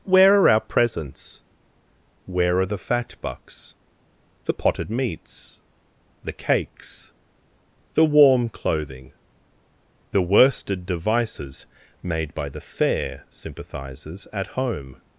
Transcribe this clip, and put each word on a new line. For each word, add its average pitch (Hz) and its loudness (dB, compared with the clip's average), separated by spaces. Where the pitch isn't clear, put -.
Where 190 6
are 190 6
our 113 6
presents? - -2
where 90 2
are 95 2
the 98 -4
fat - -4
bucks, - -10
the - -2
potted 87 -2
meats, - -6
the - -6
cakes, - -6
the 160 4
warm 135 6
clothing, 69 -4
the 95 2
worsted 95 2
devices 90 -4
made 82 -4
by 73 -4
the 73 -10
fair 76 -4
sympathizers 73 -10
at 98 -6
home? 76 -6